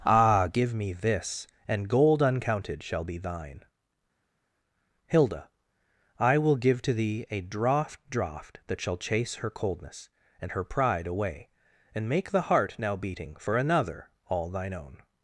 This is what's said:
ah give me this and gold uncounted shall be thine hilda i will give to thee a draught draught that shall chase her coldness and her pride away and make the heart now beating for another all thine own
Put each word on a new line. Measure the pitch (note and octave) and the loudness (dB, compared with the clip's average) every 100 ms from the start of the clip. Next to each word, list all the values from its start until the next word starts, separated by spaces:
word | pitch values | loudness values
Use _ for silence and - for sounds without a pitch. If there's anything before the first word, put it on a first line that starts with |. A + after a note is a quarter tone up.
ah | - A2+ A2+ G#2 | 6 6 6 6
give | F2+ A#2+ B2 | 4 0 0
me | A2+ G2+ | -2 -4
this | F2 G#2+ G#2 - - - _ - | -2 0 0 -4 -12 -14 _ -4
and | G#2+ G2+ | -4 2
gold | B2 D3+ D3+ | 4 6 6
uncounted | C#3 B2+ A#2+ G#2 - D2+ | 2 2 -2 -2 -4 -8
shall | - E2+ | -6 -6
be | E2 F2 | -4 -6
thine | F2+ E2+ D2 C2+ _ _ _ _ _ _ _ _ _ _ _ _ _ _ _ | -6 -8 -10 -16 _ _ _ _ _ _ _ _ _ _ _ _ _ _ _
hilda | E3 B2+ D#2+ - _ _ _ _ _ _ _ | 4 4 0 -10 _ _ _ _ _ _ _
i | A#2+ D3 | 4 4
will | D3+ C#3 | 4 4
give | B2 B2+ | 4 2
to | C#3 | 0
thee | A2+ A2 G#2+ A#2 | 0 0 -2 -4
a | G#2 | -6
draught | F2+ G#2 A#2+ C#3+ D3+ - _ | -6 -2 2 0 -2 -12 _
draught | B2 F2 D2+ - - - | -4 -2 -6 -14 -20 -6
that | F#2 | -4
shall | - F2+ | -4 -4
chase | - A2 A#2 - | -2 -2 -2 -4
her | A2 | -8
coldness | - G2+ E2 C#2+ - - _ _ _ | -2 -4 -4 -10 -16 -20 _ _ _
and | F2+ | -6
her | G2 | -6
pride | F2 - B2+ F2 E2+ | -4 0 0 0 -2
away | F#2 G2+ D2 - _ _ _ _ | -2 -2 -4 -18 _ _ _ _
and | A2 A2 | -6 -2
make | D#3+ - | -2 0
the | F#3+ - | -2 2
heart | E3 G2+ - | 2 2 -4
now | G#2+ G2 | -4 -2
beating | G2 F2+ D2+ D2+ | -4 -6 -10 -8
for | - A2+ | -2 0
another | C#3+ E3+ F#2+ - - _ _ | 2 0 0 -8 -16 _ _
all | F2+ E2+ | -4 -2
thine | F#2+ F#2+ | -6 -6
own | F#2 C#2+ - _ _ | -8 -10 -18 _ _